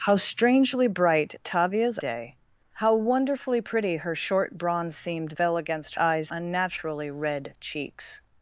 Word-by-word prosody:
How 200 - +5
strangely 250 +5 +5
bright 175 -7 +2
Tavia's 205 +7 +1
day! 120 +2 -6 0.4
How 220 0 +3
wonderfully 255 +2 +1
pretty 215 -7 -1
her 165 +1 -5
short 190 +2 0
bronze 170 -2 -2
seemed 160 +2 -3
fell 170 +1 +1
against 155 -4 -5
eyes 160 -1 +1
unnaturally 170 -3 -3
red 145 -1 -5
cheeks! 430 - -5
175 Hz, 130 wpm, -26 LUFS, 155-220 Hz, 0.4 s, How